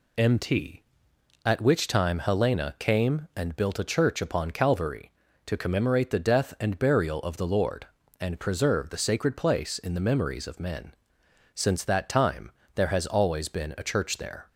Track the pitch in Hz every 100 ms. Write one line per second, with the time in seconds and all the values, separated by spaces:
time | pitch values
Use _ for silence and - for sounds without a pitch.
0 | _ - 117 120 - 113 76 - _ _
1 | _ _ _ _ 113 113 113 170 - 110
2 | 87 87 - 98 120 104 71 - - 110
3 | 120 151 156 - 85 80 101 - 92 -
4 | 165 - 87 87 82 - 135 120 80 60
5 | - _ _ _ - 101 - 92 123 127
6 | 127 98 95 123 135 - 110 95 131 135
7 | 80 78 90 82 87 104 85 50 - _
8 | _ _ 92 85 - 90 143 90 69 -
9 | - 110 143 - 170 107 - - 90 87
10 | 98 135 78 62 - - 90 73 - -
11 | _ _ _ _ _ - 104 90 - 95
12 | - 131 117 65 50 _ _ - 92 95
13 | 87 104 98 78 78 87 78 - - 107
14 | 92 - - - -